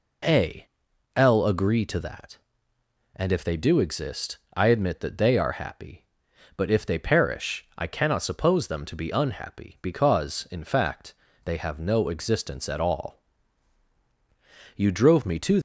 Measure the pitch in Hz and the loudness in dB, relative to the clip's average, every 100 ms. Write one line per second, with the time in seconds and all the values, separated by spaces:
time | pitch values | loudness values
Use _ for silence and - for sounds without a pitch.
0 | _ _ 160 151 82 - _ _ _ _ | _ _ 2 4 2 -4 _ _ _ _
1 | _ - 131 110 95 92 98 113 104 92 | _ 4 6 6 4 2 2 2 0 -4
2 | 76 73 - - _ _ _ _ _ _ | -6 -12 -18 -20 _ _ _ _ _ _
3 | _ - 92 90 - 85 123 165 85 - | _ -6 -2 0 0 -2 2 2 0 -4
4 | 71 - - - _ - 107 117 92 - | -8 -8 -10 -12 _ 0 4 4 0 -2
5 | 76 90 110 120 69 - - - - - | -8 0 2 2 0 -4 -10 -10 -16 -16
6 | _ _ _ _ - - 92 107 - 82 | _ _ _ _ -16 -6 0 0 0 -4
7 | - 165 82 - - - _ - 85 - | 2 2 2 -2 -8 -8 _ -10 -8 -2
8 | 151 113 - 87 170 180 - 78 76 80 | 0 0 -4 0 2 2 -2 -8 -8 -8
9 | 82 113 143 - - - - - 92 - | -4 0 -2 -4 -12 -14 -20 -10 -10 2
10 | 143 101 76 - - 90 - 135 85 - | 4 4 0 -8 -8 -10 -2 0 0 -4
11 | - _ _ _ - 82 82 78 82 113 | -18 _ _ _ -6 -4 -4 -4 0 0
12 | 98 82 - 110 - 67 - 71 87 82 | 0 -4 -2 -2 -2 -8 -6 -2 -2 -2
13 | - _ _ _ _ _ _ _ _ _ | -6 _ _ _ _ _ _ _ _ _
14 | _ _ _ _ _ - - - 101 92 | _ _ _ _ _ -20 -20 -2 0 6
15 | 135 165 - 85 - 202 | 6 6 2 -4 2 2